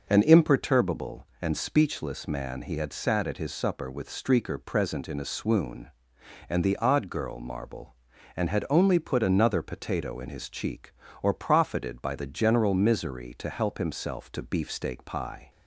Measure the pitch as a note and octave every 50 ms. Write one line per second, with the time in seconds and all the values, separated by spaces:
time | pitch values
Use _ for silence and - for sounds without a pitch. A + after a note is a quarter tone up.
0 | _ - G2+ G#2 A2 C#3 D#3+ E3+ D#3 - C#3+ B2 - - C3+ B2+ G2+ F2 D#2+ -
1 | - A#1 A#1 A#1 - _ _ _ F2 E2 D#2 - - - _ D#3 D#3 C#3+ - -
2 | D#2+ D2 C2 - - - D2 C#2+ C2+ C2 B1+ C2 C2 D2 E2 D2 D2+ D2 - -
3 | - C3 A2 G#2+ F#2 D#2 C#2+ - D#2+ D2+ - - - G#2+ F2+ - C#2 C2 C2+ C#2+
4 | C2+ - - - - - C3 A#2+ - - D2+ C2+ _ - - A2 G2+ - - D2
5 | C2 - D2 C#2+ C#2 - - - - G#2+ A2+ G2+ D2+ A#1+ A1+ A#1 A#1+ - _ _
6 | _ _ _ _ - - - - - - E2+ F2+ E2+ G2 G2 - A2+ B2 C#3+ C#3+
7 | G2+ F2 - D#2+ C#2 B1 A1+ A#1+ A#1+ A#1+ A#1+ A#1+ A1+ A1 A1 A1+ A1+ - _ _
8 | _ _ _ - - - - F#2 F2+ D#2+ F#2+ G#2+ - - C#3 E3 F#3+ G3 F#3 E3+
9 | - - - B2 A2 F#2 F#2 G2 A2 A#2 G2+ E2+ - - - - - - G2+ E2+
10 | D2+ C2 A#1 B1 C2 - C#2+ C2 - - - - - E2 A#1+ A#1+ - - _ _
11 | - - - - - G2+ G2 _ - - D3+ E3 D#3+ - - F2 - B1 A#1+ B1
12 | - C#2+ C#2 C2+ C#2+ C#2 C2+ - G#2+ A2 A#2 A#2+ A2 G2+ G2 F#2 G2+ A2+ A#2 F#2
13 | F2 D2 B1+ B1+ A#1+ A#1+ A#1+ - - D#2+ - - A2+ G#2 - - F#2 E2 D2 -
14 | - D2 C2 A1+ - - - - C2 - - E2+ D#2 - - - - C#2 B1 -
15 | - - - D2+ B1+ A1+ A1 A1 - - _ _ _